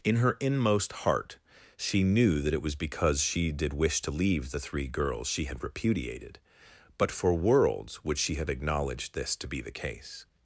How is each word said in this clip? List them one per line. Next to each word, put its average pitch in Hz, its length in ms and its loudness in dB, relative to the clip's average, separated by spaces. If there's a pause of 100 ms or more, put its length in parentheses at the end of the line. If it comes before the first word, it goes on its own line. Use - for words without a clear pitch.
In 110 140 4
her 120 220 4
inmost 123 520 2
heart - 460 -2 (400)
she - 260 0
knew 95 380 4
that 73 120 0
it 73 80 -2
was 73 140 -4
because 73 460 0
she 85 300 0
did 71 220 -2
wish 78 280 0
to 73 100 -4
leave 78 400 0
the 71 80 -4
three 69 280 -6
girls 64 400 -2
she - 180 -2
had 64 180 -8
repudiated, 62 760 -4 (580)
but 101 140 2
for 90 220 2
worlds 82 680 2
would 76 140 0
she - 180 -2
have 76 140 -2
acknowledged 69 640 -4
this - 240 -4
to - 100 -10
be 67 140 -8
the 57 100 -12
case. - 540 -12 (200)